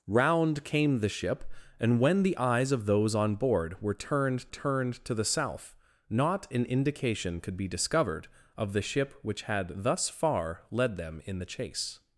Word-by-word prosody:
Round 150 - +4
came 150 -4 +3
the 105 -1 +1
ship, - - -3 0.3
and 120 +1 +4
when 180 +10 +5
the 190 -2 +2
eyes 125 +2 +2
of 125 -7 +1
those 105 +1 +3
on 105 -1 +2
board 95 -6 0
were 105 -1 -1
turned 130 +3 -1
turned 125 -2 -2
to - - -3
the 110 -2 -1
south, - - -1 0.3
not 150 - +1
an 120 -2 +1
indication 125 -9 -1
could 95 0 -8
be 100 0 -3
discovered - - +1 0.3
of 105 -3 -3
the 105 - +2
ship 135 +6 -1
which 105 -2 -4
had 95 -2 -3
thus - - +2
far 80 +3 -1
led 115 -3 +1
them 80 -2 -9
in 95 -2 -7
the 90 - -7
chase. - - -5
120 Hz, 175 wpm, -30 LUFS, 100-135 Hz, 0.3 s, when